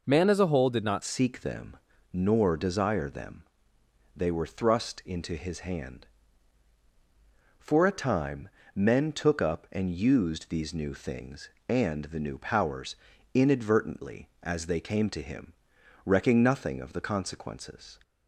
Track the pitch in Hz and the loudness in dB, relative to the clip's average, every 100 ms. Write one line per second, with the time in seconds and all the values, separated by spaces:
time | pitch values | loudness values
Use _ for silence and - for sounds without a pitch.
0 | - 147 196 202 185 143 127 117 104 98 | 4 4 4 4 4 4 4 2 0 -2
1 | - - 127 - - 57 57 - _ _ | -4 0 -2 0 -8 -8 -12 -18 _ _
2 | _ 90 95 113 98 78 92 92 98 104 | _ -2 2 4 4 2 0 0 0 0
3 | 71 62 50 50 _ _ _ _ _ _ | -4 -8 -14 -16 _ _ _ _ _ _
4 | _ - 87 82 80 - 113 117 - - | _ -4 -2 0 -4 0 2 2 0 -12
5 | - 90 80 82 92 82 87 87 64 64 | -8 -8 -6 -8 -8 -8 -6 -6 -8 -16
6 | - _ _ _ _ _ _ _ _ _ | -20 _ _ _ _ _ _ _ _ _
7 | _ _ _ _ _ _ - 151 185 196 | _ _ _ _ _ _ 2 4 4 0
8 | 135 95 71 71 - _ - - 101 127 | -2 0 -2 -8 -14 _ -10 0 4 4
9 | 156 - 151 147 80 80 - - 95 87 | 2 2 2 4 0 0 -6 -4 -4 0
10 | 117 135 85 80 - 82 76 82 73 69 | 2 4 2 -4 -4 -4 -4 -4 -6 -6
11 | - 62 64 73 - _ - 123 98 76 | -8 -10 -12 -16 -18 _ -2 0 0 -2
12 | 73 80 73 67 - 113 85 65 67 - | -6 -6 -6 -8 -2 0 0 -4 -12 -16
13 | - _ _ 127 135 131 107 110 - - | -20 _ _ 2 4 2 4 2 2 -10
14 | 67 55 - _ 82 87 80 82 - 104 | -12 -14 -18 _ -6 -6 -2 -4 -2 -2
15 | 107 80 71 - - _ _ _ _ - | -2 -4 -10 -12 -14 _ _ _ _ -12
16 | - 95 131 117 123 139 - 65 69 87 | 2 4 6 6 6 2 -4 -6 -8 -8
17 | - 101 90 - - 55 - - - - | -4 -4 -4 -10 -12 -12 -14 -18 -20 -20
18 | _ _ | _ _